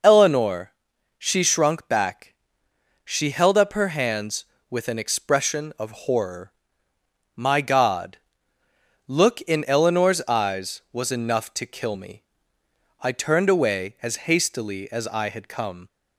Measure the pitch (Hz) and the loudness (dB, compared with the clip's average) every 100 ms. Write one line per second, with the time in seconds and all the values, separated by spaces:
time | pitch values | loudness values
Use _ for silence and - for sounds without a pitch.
0 | 208 214 196 135 107 87 92 _ _ _ | 8 8 8 4 0 -4 -10 _ _ _
1 | _ _ - 190 175 - 147 160 _ 110 | _ _ -4 0 0 2 2 0 _ 0
2 | 95 - - _ _ _ _ _ _ _ | 0 -4 -20 _ _ _ _ _ _ _
3 | - - 147 139 180 202 202 208 196 151 | -8 -4 -4 2 4 6 2 0 -2 -2
4 | 123 107 104 - - _ _ 123 117 113 | -2 -2 -6 -10 -12 _ _ -8 -6 -6
5 | 107 - - 139 - 147 151 - 110 110 | -4 -6 0 0 0 -6 -8 -12 -12 -8
6 | - 120 95 90 92 _ _ _ _ _ | -2 -2 -2 -10 -18 _ _ _ _ _
7 | _ _ _ - 127 143 139 131 117 90 | _ _ _ -4 0 0 2 2 2 0
8 | 92 - _ _ _ _ _ _ _ _ | -8 -18 _ _ _ _ _ _ _ _
9 | - 139 214 - - 156 139 143 170 175 | -6 2 2 2 -2 -2 2 2 4 4
10 | 185 180 - 117 101 95 95 - _ 120 | 2 0 -2 0 0 -4 -10 -14 _ -8
11 | 127 123 117 113 - - 123 - 117 101 | -6 -4 -2 -2 -4 -12 -12 -8 -6 -6
12 | 95 - _ _ _ _ _ _ _ _ | -12 -20 _ _ _ _ _ _ _ _
13 | 127 123 - 160 196 185 120 98 95 _ | -6 -4 0 2 4 4 2 0 -6 _
14 | 117 - - 170 - - 107 98 98 117 | -8 -8 0 0 0 -6 -8 -8 -8 -8
15 | 110 110 104 110 - - 107 90 90 _ | -6 -4 -6 -8 -12 -8 -8 -8 -18 _
16 | _ | _